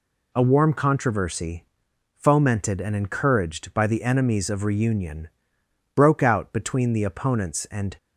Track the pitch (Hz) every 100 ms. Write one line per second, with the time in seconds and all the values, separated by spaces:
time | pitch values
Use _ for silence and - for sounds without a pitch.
0 | _ _ _ 123 123 139 156 - 143 139
1 | 135 104 87 - 82 85 _ _ _ _
2 | _ _ 147 147 139 113 - 92 95 104
3 | 101 - 143 120 85 80 - - 107 110
4 | 120 131 127 107 92 101 104 104 113 107
5 | 85 76 80 _ _ _ _ _ _ -
6 | 147 151 131 101 73 113 - 131 120 113
7 | 101 - 135 120 90 - - 104 98 -
8 | _